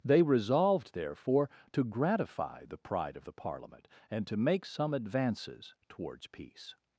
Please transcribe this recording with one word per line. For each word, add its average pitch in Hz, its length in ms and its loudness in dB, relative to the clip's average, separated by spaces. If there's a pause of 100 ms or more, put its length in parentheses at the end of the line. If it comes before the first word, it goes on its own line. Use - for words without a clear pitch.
They 147 200 6
resolved 147 680 4
therefore 127 560 0 (240)
to 143 100 2
gratify 123 800 -2
the - 120 -12
pride 76 400 -4
of 67 80 -16
the - 80 -12
parliament, 64 560 -10 (220)
and 107 180 -2
to 110 80 -4
make 156 280 2
some 151 300 -4
advances 113 800 -4 (140)
towards 65 380 -10
peace. - 480 -16 (240)